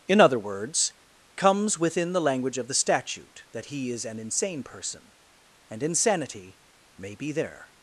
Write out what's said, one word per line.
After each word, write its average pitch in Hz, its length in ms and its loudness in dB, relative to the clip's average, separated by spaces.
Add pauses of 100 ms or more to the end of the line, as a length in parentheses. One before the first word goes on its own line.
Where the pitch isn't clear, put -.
In 202 140 8
other 131 180 8
words 104 540 -2 (440)
comes 196 420 4
within 170 320 0
the 180 80 0
language 131 380 0
of 120 100 -6
the 135 60 -6
statute - 800 -2
that 113 140 -10
he 135 220 -6
is 120 140 -6
an 113 160 -10
insane 127 460 -4
person - 480 -12 (580)
and 110 140 -6
insanity 151 760 -2 (400)
may 101 160 -12
be 143 180 -8
there. 113 380 -6 (120)